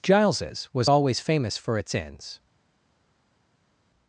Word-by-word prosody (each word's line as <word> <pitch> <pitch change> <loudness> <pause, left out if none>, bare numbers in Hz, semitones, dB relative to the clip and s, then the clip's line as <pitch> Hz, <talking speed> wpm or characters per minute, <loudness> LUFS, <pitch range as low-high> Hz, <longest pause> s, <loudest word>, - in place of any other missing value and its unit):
Giles's 200 -1 +2
was 125 -1 +1
always 140 -5 +4
famous 150 -10 -1
for 115 -3 -4
its 105 - -5
inns. 75 - -8
130 Hz, 105 wpm, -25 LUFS, 110-155 Hz, -, always